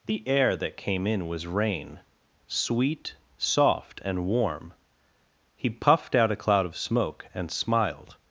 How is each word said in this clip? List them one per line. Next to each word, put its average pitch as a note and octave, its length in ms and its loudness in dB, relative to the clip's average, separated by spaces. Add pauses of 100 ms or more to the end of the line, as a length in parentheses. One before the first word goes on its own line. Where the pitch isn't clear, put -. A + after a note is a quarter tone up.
The A2 200 -4
air C3 280 4
that E2 220 -4
came F#2+ 280 -2
in G2+ 220 0
was E2 180 -4
rain F2 540 -2 (480)
sweet, - 680 -4 (200)
soft, - 680 0
and F#2 220 -2
warm. F2 480 -2 (800)
He - 140 -4
puffed - 460 2
out A2+ 160 4
a G#2 100 -2
cloud G2+ 240 4
of E2+ 100 -8
smoke A2 600 -2
and F2+ 160 -4
smiled. - 680 -2 (140)